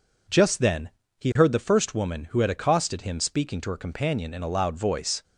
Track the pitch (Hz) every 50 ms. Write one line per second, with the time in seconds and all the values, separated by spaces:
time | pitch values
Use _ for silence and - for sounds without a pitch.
0 | _ _ _ _ _ - - 165 202 - - - 127 101 85 78 80 - _ _
1 | _ _ _ _ - 131 117 135 160 156 120 117 - - 202 214 - - - 110
2 | 101 90 82 78 78 - - 117 113 98 92 - - 143 - 170 - - - 90
3 | - 95 87 82 - - _ 147 143 - 104 87 - 101 90 - - 90 82 -
4 | 139 160 156 110 82 80 82 90 90 82 90 95 92 87 80 85 107 104 85 69
5 | - - - - _ _ _